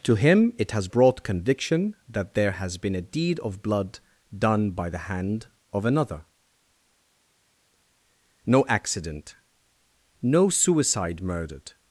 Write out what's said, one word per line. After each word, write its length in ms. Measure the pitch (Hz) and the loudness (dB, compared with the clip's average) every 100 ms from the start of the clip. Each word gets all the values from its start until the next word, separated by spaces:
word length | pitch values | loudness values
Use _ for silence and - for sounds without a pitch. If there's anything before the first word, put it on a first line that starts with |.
To 120 | - | 2
him 380 | 110 143 202 233 - | 4 6 6 4 0
it 140 | 104 | -4
has 160 | 110 95 | -4 -2
brought 380 | 120 127 127 | 4 4 4
conviction 720 | - 92 95 139 - 165 208 - - | -6 -2 -2 -2 0 -2 -2 -6 -10
that 260 | 110 92 | -8 -4
there 180 | - 101 | 0 0
has 260 | 90 95 90 | -2 -8 -6
been 180 | 101 92 | -4 -4
a 60 | |
deed 360 | 92 151 170 165 | -4 -4 -2 -2
of 220 | 113 98 | -6 -6
blood 380 | 104 104 95 - _ _ _ 98 | -2 -2 -2 -10 _ _ _ -2
done 360 | 110 107 104 | 2 2 0
by 180 | 92 87 | -2 -6
the 200 | 85 - | -6 -6
hand 380 | 92 95 110 - _ _ | -6 -4 -6 -8 _ _
of 100 | 101 | -2
another. 400 | 113 147 143 80 - _ _ _ _ _ _ _ _ _ _ _ _ _ _ _ _ _ _ _ _ _ | 0 0 -2 -8 -14 _ _ _ _ _ _ _ _ _ _ _ _ _ _ _ _ _ _ _ _ _
"No 180 | - 127 143 | 2 2 4
accident 720 | 107 - 101 80 76 - - _ _ _ _ _ _ _ _ | 0 -2 -6 -8 -10 -14 -20 _ _ _ _ _ _ _ _
no 300 | 123 156 190 | 2 4 4
suicide 720 | - - 160 135 110 85 85 | 4 2 2 2 0 -4 -4
murdered!" 500 | 92 87 80 76 - _ _ | -4 -4 -6 -12 -18 _ _